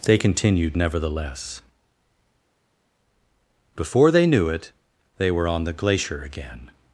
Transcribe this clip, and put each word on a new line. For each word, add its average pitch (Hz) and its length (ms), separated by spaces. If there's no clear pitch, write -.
They 110 140
continued 92 600
nevertheless. 78 880
Before 135 360
they 175 140
knew 113 240
it, 82 220
they 92 140
were 85 180
on 82 160
the 85 80
glacier 92 500
again. 62 480